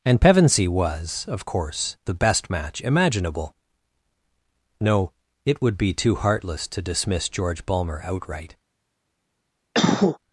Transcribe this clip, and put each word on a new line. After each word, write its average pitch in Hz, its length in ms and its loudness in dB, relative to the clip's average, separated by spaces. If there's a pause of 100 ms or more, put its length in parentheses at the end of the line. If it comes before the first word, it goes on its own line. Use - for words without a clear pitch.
And 127 160 4
Pevensey 170 480 6
was, 82 600 -4
of - 180 -8
course, - 600 -6
the 95 100 -4
best 110 340 0
match 78 320 -6
imaginable... 101 720 -2 (1300)
No, 104 280 2 (340)
it 139 160 0
would 113 160 0
be 98 160 0
too 110 220 2
heartless 101 540 -2
to - 120 -8
dismiss 90 480 -4
George 87 380 -6
Bulmer 87 360 -4
outright. 85 520 -10 (1800)